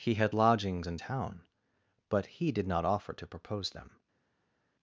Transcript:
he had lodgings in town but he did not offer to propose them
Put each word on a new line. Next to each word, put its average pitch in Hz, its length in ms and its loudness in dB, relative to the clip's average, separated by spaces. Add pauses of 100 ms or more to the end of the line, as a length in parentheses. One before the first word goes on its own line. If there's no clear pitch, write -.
he 117 140 2
had 107 180 2
lodgings 101 560 4
in 85 140 -6
town 101 500 -6 (600)
but 101 160 2
he - 260 -4
did 104 160 -2
not 87 160 0
offer 98 300 0
to - 140 -12
propose 95 420 -8
them - 320 -16 (800)